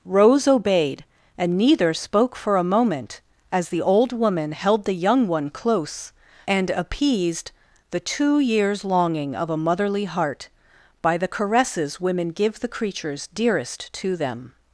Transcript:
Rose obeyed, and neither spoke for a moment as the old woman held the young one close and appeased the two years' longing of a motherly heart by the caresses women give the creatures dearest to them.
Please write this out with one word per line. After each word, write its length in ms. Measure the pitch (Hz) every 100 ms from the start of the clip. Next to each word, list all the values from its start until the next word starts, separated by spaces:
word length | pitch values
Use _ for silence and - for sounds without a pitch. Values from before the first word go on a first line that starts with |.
Rose 440 | - 196 214 277 269
obeyed, 580 | 262 202 185 147 135 - _ _ -
and 220 | 175 180
neither 340 | 247 311 170
spoke 420 | 160 - 208 247
for 220 | - - 196
a 60 |
moment 580 | 175 208 240 147 117 - _ _ _
as 180 | 185 170
the 140 | 170
old 280 | 170 196 254
woman 400 | 233 220 175 151
held 360 | 156 196 220 202
the 80 |
young 340 | 185 185 262 214
one 220 | 160 143
close 640 | - 233 214 151 - - _ _ - -
and 220 | 196 185
appeased 840 | - 175 - 285 226 175 165 - _ _ _ _
the 100 | 175
two 400 | - - 294 294
years' 460 | 262 220 202 202 196
longing 500 | 185 170 160 143 120
of 140 | 165
a 80 | 156
motherly 480 | 160 175 202 202 202
heart 420 | 170 151 127 - _ _ _ _ _
by 160 | 160 170
the 100 | 185
caresses 720 | - 202 226 262 - 147 -
women 300 | 180 180 175
give 320 | 165 208 214
the 60 | 233
creatures 600 | - 214 - 156 143 -
dearest 640 | - 233 180 120 - -
to 240 | - 190 180
them. 380 | 139 117 123 _ _